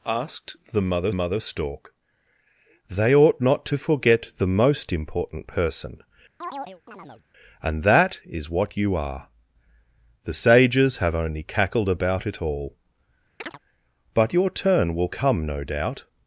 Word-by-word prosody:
asked -, -, -5 dB, 0.2 s
the 105 Hz, -, 0 dB
mother 90 Hz, -1 st, -1 dB
mother 90 Hz, -1 st, -2 dB
stork." 70 Hz, -, -6 dB, 1.0 s
They 110 Hz, +8 st, +2 dB
ought 145 Hz, -3 st, +6 dB
not 130 Hz, +3 st, +2 dB
to 145 Hz, -, 0 dB
forget 125 Hz, -6 st, +2 dB
the 95 Hz, -, 0 dB
most 115 Hz, +7 st, +2 dB
important 75 Hz, -4 st, -6 dB
person, -, -, -4 dB, 1.6 s
and 80 Hz, -1 st, -4 dB
that -, -, +5 dB
is 80 Hz, -2 st, -9 dB
what 90 Hz, +5 st, -3 dB
you 100 Hz, -2 st, 0 dB
are; 70 Hz, -4 st, -6 dB, 1.0 s
the -, -, -6 dB
sages 130 Hz, +2 st, +6 dB
have 85 Hz, -1 st, -1 dB
only 80 Hz, -1 st, -4 dB
cackled 100 Hz, +3 st, -1 dB
about 95 Hz, +2 st, -1 dB
it 100 Hz, -, -6 dB
all. 70 Hz, -3 st, -6 dB, 1.4 s
But 110 Hz, 0 st, +2 dB
your 185 Hz, +2 st, +3 dB
turn 180 Hz, -, +1 dB
will 90 Hz, +1 st, -1 dB
come, 130 Hz, -, -1 dB
no 70 Hz, -1 st, -6 dB
doubt! 75 Hz, +1 st, -5 dB
95 Hz, 130 wpm, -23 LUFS, 80-125 Hz, 1.6 s, ought